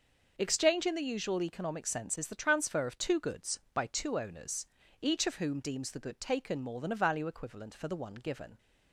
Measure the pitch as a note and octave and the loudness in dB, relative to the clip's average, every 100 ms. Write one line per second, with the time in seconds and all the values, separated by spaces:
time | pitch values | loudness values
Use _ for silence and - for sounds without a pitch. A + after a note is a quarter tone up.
0 | _ _ _ - F#3+ - D#4+ E4+ F4+ E4 | _ _ _ -4 0 6 6 6 0 0
1 | C4+ A3+ G3+ F#3 E3+ - F3 D#3 - A#2+ | -2 -2 0 0 0 -2 -4 -2 -4 -4
2 | G#2+ - D#3 G#3+ - D4+ D4+ D#3+ D#3 - | -4 -4 -4 0 4 4 4 2 0 -2
3 | - E4+ C#3 - - - _ - A#2+ - | 2 4 2 -4 -4 -6 _ -2 0 -2
4 | D4+ G3 G#2+ E2 - - - _ - _ | 0 0 -2 -8 -6 -6 -6 _ -20 _
5 | C4+ D#4+ F4+ - D#3+ C#3+ C#3+ C3 C3 C3 | 0 2 2 0 -2 -2 -4 -4 -6 -6
6 | B2+ - - C4 - D3+ B2+ A#2+ D#3 G#3+ | -8 -8 -2 -2 0 -4 -2 -4 -4 2
7 | F3 D#3 D#3 - B2 G#2 G#2+ - D#3 F3 | 2 2 -2 -6 -10 -10 -12 -8 -6 -4
8 | A2+ G#2 D#3 C3+ A#2 A2+ _ _ _ | -6 -6 -6 -6 -8 -16 _ _ _